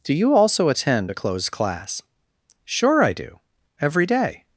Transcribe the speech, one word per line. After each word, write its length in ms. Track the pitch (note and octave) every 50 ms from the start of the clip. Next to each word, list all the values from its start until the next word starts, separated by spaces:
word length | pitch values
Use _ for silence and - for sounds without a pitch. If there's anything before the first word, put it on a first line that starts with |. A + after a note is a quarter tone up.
| _
"Do 100 | - C#3
you 220 | D#3+ G#3+ C4 D4
also 340 | G#3 G#3 G#3+ - - F#3 D3+
attend 420 | C3+ - - D3 B2+ A2 F#2+ F2+
a 60 | F#2+
closed 380 | - - G#2 F#2 F#2 F#2 -
class?" 500 | - - A2 G2 F2+ E2 - - - - _ _ _ _ _ _ _ _ _ _ _ _ _
"Sure 400 | - - - A#3 C4 D#4 D4+ A3
I 100 | A2+ D#2+
do. 260 | - C2+ - - _ _ _ _ _ _ _ _ _
Every 240 | D3 D3 D#3 F3 F3
day." 400 | F3+ A#3+ B3+ A#3+ B2 - - _ _ _